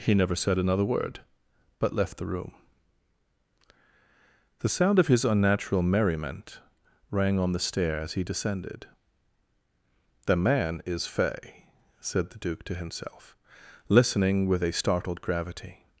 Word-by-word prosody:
He 110 - +3
never 95 -2 +3
said 95 +1 +1
another 95 +1 +2
word, 100 - -2 0.6
but - - -1
left - - -2
the - - -7
room. - - -7 2.0
The - - -1
sound 195 +3 +3
of 180 - +7
his 125 -3 +5
unnatural 100 -4 +2
merriment 90 -7 -1 0.5
rang 100 -1 +1
on 90 -1 +1
the 90 - -2
stair 85 -4 0
as 80 +1 -6
he 95 - -2
descended. 95 0 -5 1.4
"The - - +4
man 90 - +1
is 85 -1 -2
fey," - - -4 0.3
said - - -2
the - - -17
Duke 85 -2 -6
to 90 - -7
himself, 85 -1 -10 0.5
listening 100 -4 +5
with 90 -2 +1
a 85 0 0
startled 90 0 -1
gravity. 85 0 -6
95 Hz, 135 wpm, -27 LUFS, 85-100 Hz, 2.0 s, of